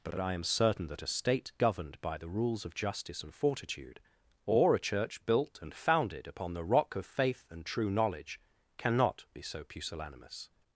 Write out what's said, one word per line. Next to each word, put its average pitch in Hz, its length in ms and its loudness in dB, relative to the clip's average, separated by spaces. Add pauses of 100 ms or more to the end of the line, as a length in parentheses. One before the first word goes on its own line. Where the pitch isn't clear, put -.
But 82 100 -6
but 85 100 -4
I 92 140 0
am 87 100 -2
certain 107 440 2
that 73 160 -8
a - 40 -8
State - 500 -2
governed 90 440 0
by 78 160 -4
the 85 120 -8
rules 113 360 -2
of 104 100 -8
justice - 480 -6
and 76 100 -14
fortitude, - 680 -2 (460)
or 131 280 6
a 110 60 4
Church - 460 -4
built 123 360 2
and 78 140 -12
founded 113 520 2
upon 87 260 -6
the 85 120 -4
rock 123 300 4
of 98 100 -2
faith - 440 -2
and 85 160 -12
true 107 260 0
knowledge, 98 480 0 (380)
cannot 120 560 2
be - 80 -12
so 78 220 -8
pusillanimous. 71 840 -10 (260)